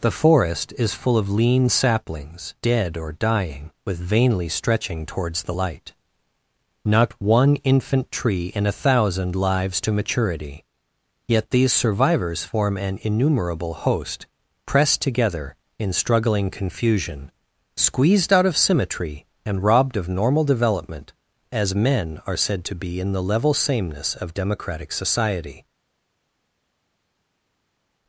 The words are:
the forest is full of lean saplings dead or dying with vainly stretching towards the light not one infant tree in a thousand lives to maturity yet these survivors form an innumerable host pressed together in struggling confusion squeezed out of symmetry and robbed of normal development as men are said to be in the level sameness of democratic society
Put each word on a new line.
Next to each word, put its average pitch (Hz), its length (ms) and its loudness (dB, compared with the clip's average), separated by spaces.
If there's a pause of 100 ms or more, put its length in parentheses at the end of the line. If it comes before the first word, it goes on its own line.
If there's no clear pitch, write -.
the 117 100 0
forest 107 680 2
is 117 180 0
full 123 180 0
of 101 140 0
lean 120 400 2
saplings 82 920 -2
dead 104 340 0
or 80 140 -6
dying 82 580 -2 (160)
with 90 140 -4
vainly 95 500 2
stretching 87 560 -2
towards 85 380 -4
the 90 100 -6
light 87 420 -4 (920)
not 110 360 2
one 123 360 4
infant 131 560 0
tree 92 420 -2
in 101 100 0
a 101 80 2
thousand 95 600 0
lives 95 460 0
to 110 120 -2
maturity 87 720 -2 (600)
yet 113 240 0
these 127 220 4
survivors 107 720 0
form 104 320 -2
an 98 260 -4
innumerable 101 720 0
host - 540 -4 (380)
pressed - 360 2
together 98 540 -2 (240)
in 98 120 -2
struggling 113 560 2
confusion 90 840 -2 (440)
squeezed 175 560 2
out 185 140 4
of 180 100 0
symmetry 90 720 0 (180)
and 98 200 -2
robbed 120 320 4
of 85 120 -2
normal 117 360 2
development 113 680 0 (380)
as 104 240 -2
men 101 500 0
are 92 120 -4
said 92 300 -2
to 95 100 -6
be 87 240 -6
in 95 100 -2
the 95 120 -2
level 113 300 0
sameness 98 640 -2
of 85 180 -8
democratic 92 600 -6
society 98 720 -4 (2500)